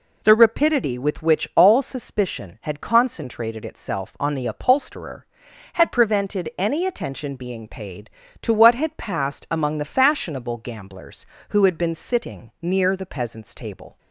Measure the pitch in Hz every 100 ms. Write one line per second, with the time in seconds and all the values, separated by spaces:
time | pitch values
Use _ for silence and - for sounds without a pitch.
0 | _ _ - 214 226 - 302 302 151 123
1 | 143 - 160 156 - - 185 233 262 254
2 | - - 190 - 95 95 - 147 - 233
3 | 254 - 127 - 113 110 107 - - 104
4 | 95 _ 143 143 120 - - 277 - 92
5 | 78 62 _ _ - - - - 339 -
6 | 214 202 202 190 175 - 202 302 370 370
7 | 156 135 143 131 123 117 110 - 101 90
8 | 104 _ - _ - 214 226 240 311 -
9 | - 160 139 - - 160 151 151 147 -
10 | 269 302 - 139 120 117 120 113 95 95
11 | 71 - - - - 208 196 160 170 165
12 | - 240 143 95 113 _ 170 190 185 190
13 | 190 - 120 113 107 - 113 95 80 _
14 | _